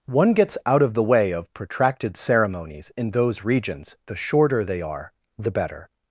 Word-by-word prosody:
One 150 - +4
gets 210 -3 +2
out 140 +2 +4
of 130 -6 +2
the 115 - +2
way 110 -3 +4
of 85 -1 -7
protracted 130 0 -2
ceremonies 90 - -1
in 115 -3 -4
those 120 -4 0
regions 100 - -3
the - - -9
shorter 150 -7 +2
they 90 -2 -5
are 75 -2 -9 0.2
the - - -4
better. - - -6
115 Hz, 175 wpm, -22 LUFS, 95-130 Hz, 0.2 s, One